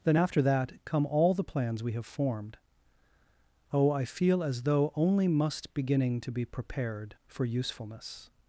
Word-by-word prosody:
Then 160 Hz, -1 st, +5 dB
after 170 Hz, -2 st, +4 dB
that 135 Hz, -2 st, +2 dB
come 150 Hz, -2 st, +1 dB
all 155 Hz, +5 st, +4 dB
the 195 Hz, +1 st, -2 dB
plans 115 Hz, -8 st, -3 dB
we 120 Hz, -1 st, -3 dB
have 115 Hz, 0 st, -6 dB
formed. 115 Hz, -4 st, -4 dB, 1.1 s
Oh, 140 Hz, 0 st, +4 dB
I 140 Hz, -3 st, -1 dB
feel 180 Hz, +6 st, +2 dB
as 130 Hz, -5 st, -3 dB
though 145 Hz, +1 st, +3 dB
only 185 Hz, +5 st, +3 dB
must 155 Hz, -3 st, 0 dB
beginning 130 Hz, -4 st, 0 dB
to 120 Hz, -, -7 dB
be 120 Hz, 0 st, -3 dB
prepared 115 Hz, -4 st, -7 dB
for 130 Hz, -, -4 dB
usefulness." 115 Hz, -2 st, -6 dB
135 Hz, 165 wpm, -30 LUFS, 120-150 Hz, 1.1 s, Then